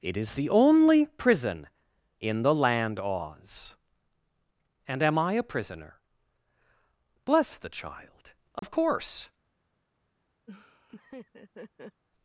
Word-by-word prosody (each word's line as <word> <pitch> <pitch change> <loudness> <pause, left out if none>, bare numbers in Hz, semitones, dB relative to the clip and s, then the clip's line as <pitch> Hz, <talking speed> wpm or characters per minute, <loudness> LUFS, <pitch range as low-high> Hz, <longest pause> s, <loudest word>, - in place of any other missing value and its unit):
"It 90 +2 -7
is 110 0 -7
the 140 +2 -4
only 310 +6 +6
prison 185 - -1 0.5
in 110 0 -4
the 145 +5 +3
Land 115 -7 0
Oz." 90 -6 -9 1.1
"And 130 +3 -6
am 155 +1 +2
I 170 +5 0
a 240 +2 -1
prisoner?" - - -10 1.3
"Bless 315 +2 +1
the - - -14
child! - - -16 0.2
Of - - -13
course." 325 -2 -3
150 Hz, 95 wpm, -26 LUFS, -, 1.3 s, only